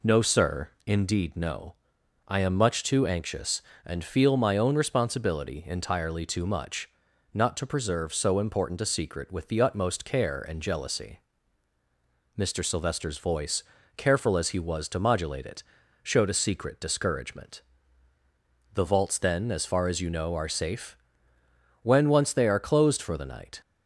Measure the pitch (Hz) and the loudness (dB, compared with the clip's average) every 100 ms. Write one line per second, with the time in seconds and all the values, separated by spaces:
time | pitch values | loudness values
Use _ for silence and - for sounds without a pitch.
0 | 113 113 110 - 78 71 73 _ - 101 | 6 4 6 4 2 0 -8 _ 0 0
1 | 95 107 85 - 85 71 - - _ _ | 2 2 0 -2 -4 -4 -10 -18 _ _
2 | _ _ - 98 95 92 117 - - 135 | _ _ -4 0 2 4 4 2 0 2
3 | 104 87 - 92 95 - - - - 87 | 2 0 -4 -8 -6 -6 -8 -20 -8 -8
4 | 82 131 135 135 110 101 120 147 147 131 | -2 4 4 4 4 4 4 2 0 0
5 | 117 131 107 78 69 71 82 90 - 90 | 0 -2 -2 -2 -6 -10 -6 -6 -2 -2
6 | 80 82 82 - 87 92 - - - _ | -2 -4 -4 -4 -2 -4 -4 -10 -12 _
7 | _ _ _ 104 117 - 135 147 110 85 | _ _ _ 0 0 0 -4 -4 -2 -2
8 | 80 - 101 95 107 104 90 87 - - | -2 0 2 2 0 -2 -2 -2 -4 -4
9 | 76 - 69 90 - 110 127 104 90 - | -4 -8 -8 -10 -4 2 2 2 -2 -4
10 | - 135 92 71 - 80 87 80 65 - | -4 0 0 -4 -8 -6 -4 -4 -4 -8
11 | 53 - _ _ _ _ _ _ _ _ | -10 -18 _ _ _ _ _ _ _ _
12 | _ _ _ - 95 - 85 87 82 - | _ _ _ -2 -2 0 -2 -2 -2 -2
13 | 82 76 87 82 76 - - _ _ - | -6 -4 -2 -2 -2 -6 -8 _ _ -2
14 | 139 135 123 90 82 92 82 80 78 92 | 2 4 4 2 0 -2 -4 -6 -4 0
15 | 110 113 80 69 65 - - _ _ _ | 2 2 0 -6 -10 -16 -20 _ _ _
16 | - 127 101 98 - 92 65 - - - | 2 2 4 0 -2 -2 -6 -8 -6 -2
17 | 98 67 - - - - _ _ _ _ | -2 -2 -8 -16 -18 -20 _ _ _ _
18 | _ _ _ _ _ _ _ - 85 98 | _ _ _ _ _ _ _ -2 2 2
19 | 98 - 92 87 117 85 - 92 90 87 | 2 0 0 0 -2 -4 -2 0 0 -2
20 | 87 82 82 82 78 - 80 98 - - | -4 -2 -2 -4 -4 -4 -4 -6 -12 -18
21 | _ _ _ _ _ _ _ _ 113 135 | _ _ _ _ _ _ _ _ 4 6
22 | 147 147 143 - 117 101 - 151 151 135 | 8 6 4 2 4 2 4 4 6 4
23 | - 76 67 - - - _ _ | -4 -6 -6 -12 -14 -18 _ _